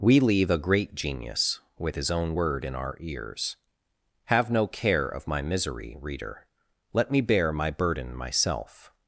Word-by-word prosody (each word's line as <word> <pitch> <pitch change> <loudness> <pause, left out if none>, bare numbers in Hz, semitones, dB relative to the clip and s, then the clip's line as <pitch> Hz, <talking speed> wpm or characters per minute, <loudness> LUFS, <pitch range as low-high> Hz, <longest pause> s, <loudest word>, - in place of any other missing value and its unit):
We 125 +6 +9
leave 100 -8 +4
a 85 - +4
great 95 +5 +1
genius, 70 -5 0 0.2
with - - -3
his 70 - -1
own 85 -1 -1
word 80 -5 -1
in 65 - -5
our 65 +1 -6
ears: 80 -4 -5 0.7
"Have 120 0 +4
no 115 -2 +3
care 100 - +1
of - - -9
my 75 -2 -1
misery, 80 -2 -3
reader; 70 0 -9 0.5
let 120 +5 +2
me 140 - +5
bear 110 -10 +3
my 75 0 -1
burden 75 -7 -2
myself. 60 0 -1
85 Hz, 165 wpm, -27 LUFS, 70-100 Hz, 0.7 s, We